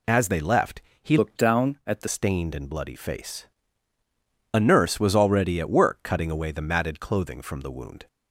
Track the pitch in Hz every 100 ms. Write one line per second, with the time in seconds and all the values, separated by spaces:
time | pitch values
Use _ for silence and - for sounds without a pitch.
0 | - 120 123 87 78 113 - - _ _
1 | - 151 104 - 113 117 135 143 - 107
2 | - - 104 92 82 78 69 76 67 64
3 | - - - - - _ _ _ _ _
4 | _ _ _ _ _ 110 107 175 87 -
5 | 104 104 104 101 90 87 78 131 185 -
6 | - 82 82 78 78 76 78 85 78 78
7 | - 101 82 65 - 69 67 64 60 -
8 | - _ _